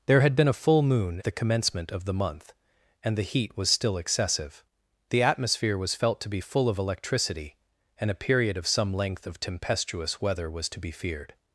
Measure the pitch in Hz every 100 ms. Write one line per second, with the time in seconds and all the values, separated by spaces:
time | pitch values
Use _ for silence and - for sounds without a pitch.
0 | - 135 143 135 147 120 - 160 143 127
1 | 92 85 113 - 113 113 - 90 85 92
2 | 95 95 95 76 - _ _ _ _ _
3 | 113 107 98 135 107 - 95 - 113 92
4 | - - 95 - 73 - _ _ _ _
5 | _ 120 123 156 123 - 110 98 92 -
6 | 117 107 104 101 - 139 123 98 98 92
7 | - 131 - 80 76 _ _ _ _ _
8 | 107 98 - 131 113 92 87 - 101 95
9 | 98 92 - 82 - 87 - 120 - 87
10 | 80 - 101 90 82 82 - - 87 -
11 | 92 76 69 _ _